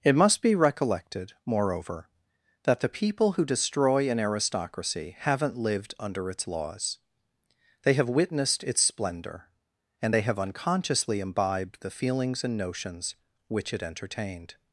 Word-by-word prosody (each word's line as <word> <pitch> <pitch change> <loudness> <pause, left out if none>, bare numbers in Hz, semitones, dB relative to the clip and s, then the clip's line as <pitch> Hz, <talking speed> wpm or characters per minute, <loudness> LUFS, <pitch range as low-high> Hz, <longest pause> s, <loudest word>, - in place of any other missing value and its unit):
It 140 -2 +7
must 205 +6 +7
be 225 -3 +5
recollected, 140 - +1
moreover, 90 -6 -2 0.5
that - - +4
the - - 0
people 210 0 +1
who 175 -3 +1
destroy 135 0 +3
an 120 -2 +1
aristocracy 105 -1 -2
haven't 145 -1 0
lived 110 -3 -3
under 95 -3 -5
its 95 - -4
laws; 85 -3 -4 0.9
they 140 - +6
have 135 -3 +2
witnessed 140 -1 +2
its 125 - +3
splendor, 85 -5 0 0.5
and 110 0 +2
they 115 - +6
have 110 -2 -1
unconsciously 120 - 0
imbibed 95 +1 -2
the 95 - -8
feelings 130 -1 -1
and 120 -3 -2
notions 90 -2 -5 0.3
which - - -3
it - - -4
entertained. 95 +1 -8
115 Hz, 140 wpm, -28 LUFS, 95-140 Hz, 0.9 s, It